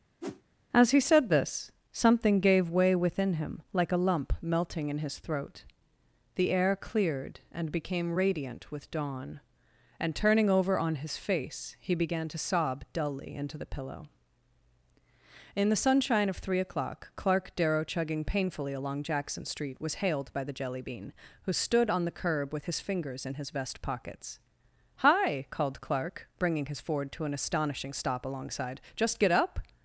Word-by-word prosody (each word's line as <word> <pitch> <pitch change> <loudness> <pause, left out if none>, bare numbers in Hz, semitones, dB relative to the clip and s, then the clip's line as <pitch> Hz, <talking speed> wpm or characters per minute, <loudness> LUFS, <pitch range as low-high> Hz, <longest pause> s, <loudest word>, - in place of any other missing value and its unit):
As 245 0 +8
he 280 - +8
said 305 -2 +6
this - - +1 0.2
something 230 -4 +5
gave 190 -3 +5
way 185 +1 +5
within 180 +2 +1
him 160 0 -5
like 180 -1 +1
a 180 - +3
lump 180 -6 +1
melting 165 -2 -1
in 145 +1 -3
his 145 -2 -5
throat. 150 -4 -6 0.7
The 180 - +2
air 185 +1 +3
cleared 170 - -2
and 165 -2 -4
became 170 +1 -2
radiant 165 -11 -1
with 145 -2 -10
dawn, 135 - -5 0.6
and 165 -2 -2
turning 215 -1 +5
over 190 0 +4
on 160 -1 0
his 150 +1 -5
face 175 -10 -3
he 180 - -1
began 165 -1 -1
to 165 - -7
sob 155 -8 0
dully 145 -4 -4
into 145 +1 -6
the - - -9
pillow. 135 - -9 1.5
In 200 +1 +2
the 215 - +4
sunshine 260 -4 +4
of 190 - -3
three 185 -1 -1
o'clock 185 - -5
Clark 190 0 0
Darrow 155 -2 +2
chugging 160 -1 -2
painfully 160 -8 -2
along 140 +2 -4
Jackson 145 -2 -3
Street 140 -4 -6
was 160 -1 -3
hailed 150 -9 -2
by 140 - -2
the 140 - -6
Jelly 130 -1 -5
bean, 125 -2 -10 0.3
who 185 - -1
stood 235 +4 +3
on 180 -3 +2
the 170 - -2
curb 150 -6 -2
with 150 -1 -5
his 170 - -2
fingers 145 -10 -4
in 135 - -6
his 145 -1 -7
vest 135 -3 -5
pockets. - - -8 0.6
"Hi!" 135 -1 +5
called 140 -3 -3
Clark, 150 +7 -4
bringing 165 -6 +1
his 145 -1 -7
Ford 140 -4 -3
to 160 - -5
an 145 - -3
astonishing 145 -2 -2
stop 130 -1 -3
alongside. 130 0 -6
"Just 225 0 +1
get 200 -3 +6
up?" 180 - +3
165 Hz, 165 wpm, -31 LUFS, 140-185 Hz, 1.5 s, As